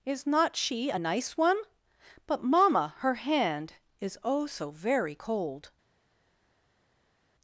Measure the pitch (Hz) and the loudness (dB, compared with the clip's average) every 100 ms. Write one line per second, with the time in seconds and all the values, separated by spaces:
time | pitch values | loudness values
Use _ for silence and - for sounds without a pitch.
0 | - 277 285 302 330 - - 226 269 196 | -4 -4 2 4 4 0 -4 -2 -2 -2
1 | 165 196 - - 330 403 415 _ _ _ | 0 -2 -4 2 2 2 -4 _ _ _
2 | - - - 302 247 320 392 208 151 - | -20 -20 -4 -2 2 4 6 4 0 -2
3 | 262 240 254 302 190 147 156 - _ _ | -2 -2 0 0 0 -2 -8 -16 _ _
4 | 196 - 226 285 294 - 147 151 202 269 | -10 -6 -4 -2 -4 -6 -10 -6 -2 0
5 | 165 147 - 220 160 135 - _ _ _ | -2 -6 -6 -4 -4 -8 -16 _ _ _
6 | _ _ _ _ _ _ _ _ _ _ | _ _ _ _ _ _ _ _ _ _
7 | _ _ _ _ | _ _ _ _